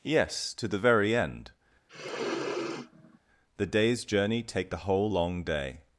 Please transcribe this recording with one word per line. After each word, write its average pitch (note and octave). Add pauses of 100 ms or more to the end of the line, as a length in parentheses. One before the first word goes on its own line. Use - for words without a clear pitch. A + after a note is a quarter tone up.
Yes, -
to -
the G2+
very A2
end. C#2 (2000)
the G2+
day's A2
journey G#2
take F#2+
the F2
whole G2
long F2+
day? C#2+ (160)